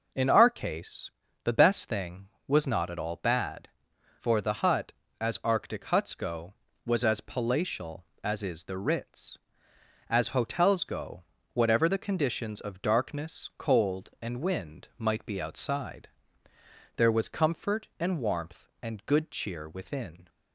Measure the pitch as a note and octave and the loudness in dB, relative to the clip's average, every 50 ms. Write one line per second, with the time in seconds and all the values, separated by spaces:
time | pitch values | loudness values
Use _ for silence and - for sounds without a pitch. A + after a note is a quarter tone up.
0 | _ _ _ C3+ C3 C3+ B2 F3+ A3+ A#3+ - - - F2+ D#2 D#2+ - - - - | _ _ _ -2 0 4 8 8 8 6 4 -2 -6 -4 -4 -6 -8 -10 -14 -14
1 | - - _ _ _ _ _ _ _ B2 A2+ - D3+ F#3 G3 - - _ A#2 G2+ | -16 -16 _ _ _ _ _ _ _ 0 6 6 6 6 6 0 -4 _ -4 -4
2 | F#2 E2+ F2 F#2+ G2 - _ _ _ - C3+ D3+ D3 C#3 A2+ F#2 E2+ F2 F2 E2 | -4 -6 -8 -14 -16 -20 _ _ _ 2 2 2 2 2 0 0 0 -2 -4 -6
3 | D#2+ E2 E2+ - - A#2 B2 B2 G2+ D2+ D#2 - - - _ _ _ _ _ _ | -4 -6 -6 -2 0 0 0 2 -2 -4 -6 -10 -16 -20 _ _ _ _ _ _
4 | _ _ _ _ - A#2+ A2+ G#2+ G2 G#2+ G#2 - - F#3 D3+ A2 G2 - _ _ | _ _ _ _ 0 2 2 2 2 -2 -2 0 2 2 2 2 -2 -8 _ _
5 | _ _ _ _ A2+ A2+ A2+ - - A#2+ A2+ G#2+ - - A2 G2+ - - - G3 | _ _ _ _ -4 -2 -2 -2 0 0 0 0 0 -4 -8 -8 -2 0 0 0
6 | G3+ - - - G#2 F2 E2+ D#2+ E2 F#2 - _ _ _ _ _ _ A#2 A#2+ A2+ | 0 0 -6 -4 -4 -4 -4 -6 -8 -12 -18 _ _ _ _ _ _ 0 0 2
7 | B2 A2+ A2 - _ - - B2+ A#2 A#2 B2 D3+ F3+ - - - F2+ E2 D#2+ F2 | 2 2 2 0 _ -6 -4 -2 0 0 0 0 0 -4 -6 -8 -8 -10 -10 -12
8 | - _ _ _ - G#2 G#2+ G#2 G#2 F#2 E2+ D#2+ - - F#2+ F#2+ G2+ B2+ E3 D3 | -16 _ _ _ -4 -2 -2 0 -2 -4 -4 -6 -8 -8 -6 -4 -2 -2 -2 -2
9 | - _ _ - - - - - _ _ _ _ _ _ _ _ _ _ _ _ | -4 _ _ -6 -6 -6 -8 -10 _ _ _ _ _ _ _ _ _ _ _ _
10 | _ _ A#2 A#2+ A#2+ - - C3 A#2 - - - F3 G3 G3+ F3 - - G2 E2 | _ _ 0 2 2 4 2 2 -2 0 2 4 4 4 4 2 -2 -4 -4 -6
11 | D2 D#2+ D#2+ F2+ - _ _ _ _ _ _ B2 A#2 A2 A2+ A#2 D#3 E3+ F#3+ F#3+ | -6 -8 -12 -16 -18 _ _ _ _ _ _ 2 4 4 4 4 4 2 0 -2
12 | - - G3 E3+ D3+ B2 - - A#2 A2 A2 - - G#2 G2 F#2 - G#2+ A2 A#2+ | -2 -4 -2 -2 -2 -2 -2 -4 -6 -6 -6 -6 -8 -10 -10 -4 0 2 2 2
13 | B2+ - - C#3+ D3+ D#3+ - - - - _ - - - C3 A#2+ G#2+ F#2+ F#2 F#2+ | 0 -2 -8 -8 -8 -8 -10 -12 -12 -14 _ -8 0 4 4 4 4 2 -2 -4
14 | F#2+ - _ _ A2+ A#2 A#2+ A#2+ D3 F#3+ F3+ A#2 F2 D#2 D2+ - - _ _ - | -8 -14 _ _ -8 -6 -6 -4 -2 -2 -2 -2 -4 -8 -14 -16 -20 _ _ -2
15 | A2+ A2 A2 G#2+ - - G#2 F#2+ D#2 D#2+ - - - - C#3 C#3+ B2+ F#2 - - | -2 -2 -2 -2 -4 -6 -4 -4 -4 -4 -2 -2 -2 -2 -2 -4 -4 -8 -10 -14
16 | - - _ _ _ _ _ _ _ - _ _ _ - - - - _ _ - | -18 -20 _ _ _ _ _ _ _ -20 _ _ _ -20 -20 -20 -20 _ _ 2
17 | A#2 A#2 A2 A2+ A2 - - - D#3+ D#3 E3 - - G3+ G#3 A3 - _ _ _ | 4 4 4 4 2 2 2 2 2 2 2 -2 -2 -4 -4 -4 -6 _ _ _
18 | E3 F#3 F#3 D3+ A#2+ G#2+ F#2 E2+ E2 E2+ - - - _ _ _ - A2+ A2+ G#2 | -2 -2 0 0 0 0 0 0 -2 -8 -14 -20 -20 _ _ _ -8 -6 -6 -8
19 | _ - C#3+ D#3 D#3+ _ - - - G#2 F2+ D#2 D2+ D#2 D#2+ F#2 F#2 - C#3+ C#3 | _ 2 2 2 2 _ -8 -6 -6 -6 -6 -6 -8 -8 -8 -10 -8 -6 -8 -8
20 | A#2 F2 D#2+ F#2+ - _ _ _ _ _ | -8 -10 -12 -18 -20 _ _ _ _ _